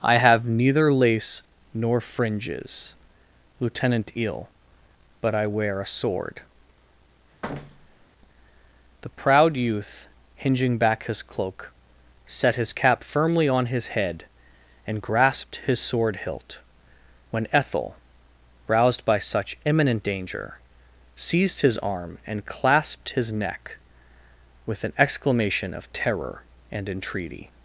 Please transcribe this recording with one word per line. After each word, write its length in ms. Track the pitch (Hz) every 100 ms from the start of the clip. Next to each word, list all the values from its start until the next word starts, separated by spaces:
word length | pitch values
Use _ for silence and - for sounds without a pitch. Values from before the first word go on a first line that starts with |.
I 140 | 113 120
have 300 | 123 117 117
neither 440 | 113 131 139 156
lace 520 | 135 120 110 - - _ _ _
nor 280 | 113 113 120
fringes, 920 | - - 117 104 107 67 - - - - - _ _ _ _ _
Lieutenant; 520 | 120 - 127 117 104
eel 340 | 117 110 62 - _ _ _ _ _ _ _
but 140 | 110
I 120 | 107 107
wear 340 | 107 104 98
a 60 | 98
sword." 540 | - 120 92 50 - - _ _ _ _ _ _ _ _ _ - - - - - _ _ _ - _ _ _ _ _ _ _
The 60 | -
proud 480 | - 139 139 165 139
youth, 520 | 120 107 - - - - _ -
Hinging 400 | 135 127 127 117
back 300 | 113 110 -
his 160 | 110
cloak, 500 | - - 95 - - _ _ _ - _ -
set 300 | - 127 117
his 180 | 113
cap 280 | - 131 123
firmly 460 | - 147 160 165 151
on 180 | 127 123
his 220 | 127 -
head 360 | - 95 85 - _ - - _ _ -
and 140 | 107
grasped 600 | - 113 135 - - - -
his 140 | 123
sword 380 | - 120 113 95
hilt, 340 | - 69 - - _ - _ - - - _
when 180 | 110 113
Ethel, 460 | 143 - 80 55 - _ _ _ _ _ _ -
roused 380 | 110 123 123 -
by 120 | 104
such 380 | - 107 98 -
imminent 400 | 147 156 143 113
danger, 560 | 101 95 92 - - - _ - - - -
seized 460 | - - 170 190 -
his 160 | 139 110
arm 400 | 101 92 85 80
and 220 | - 107 -
clasped 640 | - 131 147 - - -
his 200 | - 113
neck, 460 | 107 98 - - - _ - - - - - - -
with 180 | - 104
an 100 | 110 -
exclamation 760 | 139 - 147 120 104 - 95
of 180 | 80 -
terror 500 | - 127 98 65 50 - - -
and 180 | 110 98
entreaty. 640 | 95 - 98 82 60 - -